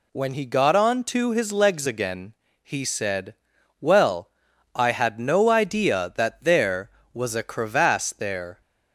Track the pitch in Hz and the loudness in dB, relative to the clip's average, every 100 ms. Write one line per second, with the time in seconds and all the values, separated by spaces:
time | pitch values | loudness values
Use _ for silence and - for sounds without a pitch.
0 | _ 131 135 135 131 131 143 190 220 254 | _ -8 -6 -6 -2 2 4 4 2 0
1 | 240 240 240 226 214 202 202 165 139 107 | -2 -2 0 -2 -2 2 2 2 -6 -4
2 | 95 92 95 _ _ _ _ 143 131 - | -6 -6 -12 _ _ _ _ -8 -6 -4
3 | 107 98 95 _ _ _ _ _ 139 202 | -2 -4 -6 _ _ _ _ _ 4 4
4 | 135 87 - _ _ _ _ - 120 117 | 4 0 -10 _ _ _ _ 0 0 2
5 | 120 107 127 180 220 226 202 214 185 95 | -2 -2 -2 2 2 2 0 -2 0 0
6 | 90 - 113 - 156 170 104 92 101 _ | -2 -2 -4 -2 2 2 2 -2 -8 _
7 | _ 117 123 110 - - 110 127 165 104 | _ -8 -4 -4 -6 -6 -2 2 2 2
8 | - - 104 92 87 90 _ _ _ | -4 -8 -8 -6 -10 -16 _ _ _